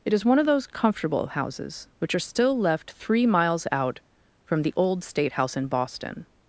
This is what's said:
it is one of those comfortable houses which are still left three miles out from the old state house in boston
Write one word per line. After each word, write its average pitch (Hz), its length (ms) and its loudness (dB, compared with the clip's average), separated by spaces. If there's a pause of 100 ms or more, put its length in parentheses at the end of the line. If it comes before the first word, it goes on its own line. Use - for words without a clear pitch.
it 202 100 0
is 208 120 0
one 254 140 6
of 302 80 2
those 285 180 2
comfortable - 600 0
houses - 600 -6 (120)
which 165 160 -2
are 180 40 0
still 254 380 0
left 170 340 0
three 233 360 2
miles 170 440 2
out 131 280 0 (440)
from 156 200 0
the 156 120 0
old 185 280 0
state 147 320 -2
house 131 220 -2
in 135 100 -2
boston 127 600 -6 (220)